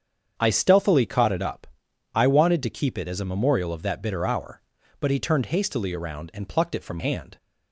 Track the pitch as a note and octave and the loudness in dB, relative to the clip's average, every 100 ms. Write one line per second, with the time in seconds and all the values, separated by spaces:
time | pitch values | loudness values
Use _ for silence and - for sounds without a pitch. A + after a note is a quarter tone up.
0 | _ _ _ _ A#2 - - G3 G3+ D#3 | _ _ _ _ 0 2 4 4 6 2
1 | A#2 - A2+ F#2 F2+ - - - _ _ | 2 2 2 0 -4 -6 -18 -20 _ _
2 | _ A2 B2+ C#3 E3+ E3+ A#2+ - C#3 - | _ 2 4 4 4 2 -2 -2 -4 -2
3 | E2+ F#2 F#2 F#2 B2+ A#2+ F2 E2 G2 E2+ | -6 -6 -4 -2 0 0 0 -4 -4 -4
4 | G#2+ F#2 F#2 A2+ - - _ _ _ _ | -4 -2 -2 -2 -6 -18 _ _ _ _
5 | C#3 C3+ - D3+ G#2+ F3 G3 A#2 F#2+ F2 | -2 -2 0 0 0 -2 -2 -2 -2 -4
6 | E2 D2+ E2 G2+ G2+ - E3+ - - E2+ | -6 -6 -10 -10 -2 -2 0 -4 -6 -6
7 | C3 G2+ C#2+ - _ _ _ | -4 -4 -10 -20 _ _ _